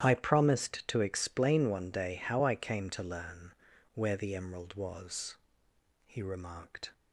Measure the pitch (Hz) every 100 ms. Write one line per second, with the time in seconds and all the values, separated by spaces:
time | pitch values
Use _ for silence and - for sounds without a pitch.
0 | 135 123 - 151 147 123 - - - 117
1 | 101 - - - 131 156 127 95 92 98
2 | 92 90 - 123 139 110 - 107 95 -
3 | 92 87 85 85 87 - - - _ -
4 | 107 98 101 95 92 90 87 101 95 87
5 | 92 - - - _ _ _ _ _ _
6 | _ 120 95 92 87 85 82 - - _
7 | _